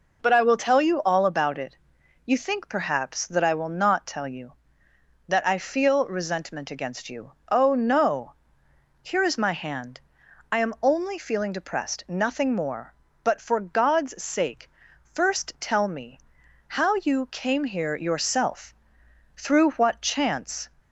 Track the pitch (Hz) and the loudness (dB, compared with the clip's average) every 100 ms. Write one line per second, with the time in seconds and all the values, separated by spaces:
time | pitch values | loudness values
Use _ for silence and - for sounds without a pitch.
0 | _ _ 240 240 233 226 - 254 311 330 | _ _ 4 6 6 4 6 4 6 2
1 | 190 185 196 165 147 143 135 _ _ _ | 4 4 4 2 0 -2 -10 _ _ _
2 | _ _ - 254 - 415 - 208 160 143 | _ _ -2 -2 0 -6 -4 -6 -2 -2
3 | 131 - - 175 165 160 160 170 202 185 | -2 -8 -2 0 2 0 -4 0 2 2
4 | - 151 139 127 123 _ _ _ _ _ | -2 -8 -8 -10 -14 _ _ _ _ _
5 | _ _ - 190 185 190 - 269 277 277 | _ _ -2 0 2 -2 -2 0 2 2
6 | - 185 165 165 156 156 143 139 131 123 | 0 -4 -4 -4 -6 -12 -10 -8 -8 -8
7 | - 120 110 _ - 226 269 269 233 277 | -12 -12 -14 _ 0 2 4 2 2 2
8 | 254 139 120 _ _ _ _ _ _ _ | 2 0 -8 _ _ _ _ _ _ _
9 | - 370 381 262 208 165 156 139 123 131 | -4 0 0 0 -2 -2 -6 -8 -10 -18
10 | _ _ _ - _ 226 226 208 262 320 | _ _ _ -20 _ -2 -2 2 2 2
11 | 370 381 - 202 208 190 - 143 95 - | -2 -8 -4 -2 -2 -6 -6 -6 -4 -10
12 | - 175 220 - 269 220 143 117 120 _ | -6 -2 -2 0 0 0 -2 -6 -12 _
13 | _ _ 226 - - 226 185 226 247 320 | _ _ -2 -2 -2 -2 0 0 2 2
14 | 269 - - - 156 117 - _ - _ | -2 -10 -8 -2 -2 -4 -20 _ -20 _
15 | _ - 359 392 - - - 214 208 156 | _ 0 0 0 -8 -12 -2 0 0 -4
16 | 120 127 _ _ _ _ _ - 339 415 | -12 -20 _ _ _ _ _ -2 0 2
17 | 302 269 262 - 254 277 277 190 156 151 | 0 0 -2 -6 -2 -2 -2 -2 -4 -2
18 | 170 160 - 254 214 - - _ _ _ | -2 -2 -2 0 -2 -4 -20 _ _ _
19 | - _ _ - - 294 320 269 233 - | -20 _ _ -14 2 4 4 4 0 2
20 | - - 269 139 - - - _ _ | -4 0 0 -2 -6 -12 -12 _ _